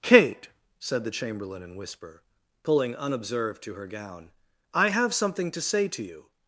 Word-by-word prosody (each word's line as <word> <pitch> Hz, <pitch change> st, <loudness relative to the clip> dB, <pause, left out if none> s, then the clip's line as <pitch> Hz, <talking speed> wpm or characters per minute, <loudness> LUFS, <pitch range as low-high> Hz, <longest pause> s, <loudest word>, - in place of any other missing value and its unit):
"Kate," -, -, +8 dB, 0.3 s
said 120 Hz, -, -3 dB
the 115 Hz, -, -5 dB
Chamberlain 100 Hz, -5 st, -7 dB
in 90 Hz, 0 st, -16 dB
whisper, 100 Hz, -1 st, -13 dB, 0.4 s
pulling 135 Hz, -6 st, +2 dB
unobserved 120 Hz, -5 st, -4 dB
to -, -, -10 dB
her 100 Hz, 0 st, -11 dB
gown, 95 Hz, -5 st, -13 dB, 0.4 s
"I -, -, +5 dB
have 235 Hz, +2 st, +2 dB
something 195 Hz, -6 st, 0 dB
to 170 Hz, -, -7 dB
say 200 Hz, +5 st, +1 dB
to -, -, -6 dB
you." 425 Hz, +1 st, -15 dB
120 Hz, 165 wpm, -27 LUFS, -, 0.4 s, Kate